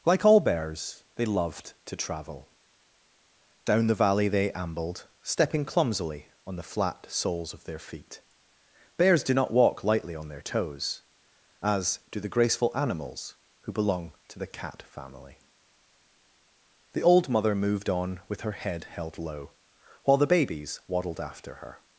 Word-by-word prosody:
Like 185 +5 +4
all 215 0 +11
bears 80 - -3
they 120 - 0
loved 90 -7 -3
to - - -8
travel. - - -7 1.2
Down 110 +1 +4
the 110 -3 +2
valley 100 +1 +4
they 100 0 +2
ambled, 85 -1 -6
stepping 150 -2 +1
clumsily 95 - -1 0.2
on 95 - -7
the 85 - -8
flat - - -3
soles 85 -2 -2
of - - -18
their - - -9
feet. - - -14 0.7
Bears 175 -5 +6
do 130 - +2
not 130 -3 +2
walk 125 -4 +5
lightly 105 -6 +1
on 75 -1 -10
their 70 -1 -11
toes, 70 -2 -3 0.6
as 100 -3 +1
do 105 - -5
the 105 - -7
graceful 120 0 +3
animals 90 - -4 0.3
who - - -9
belong 90 -5 -1 0.2
to - - -15
the - - -5
cat - - -11
family. 65 0 -16 1.6
The - - -2
old 180 -1 +7
mother 110 -3 +2
moved 100 0 -1
on 90 0 -2
with 105 - -6
her 110 -2 -4
head 85 -4 -6
held 80 -1 -9
low, 75 -4 -8 0.5
while 135 0 +6
the 145 +4 +5
babies 80 - 0
waddled 90 -3 -3
after - - -10
her. - - -15
100 Hz, 155 wpm, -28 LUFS, 85-120 Hz, 1.6 s, all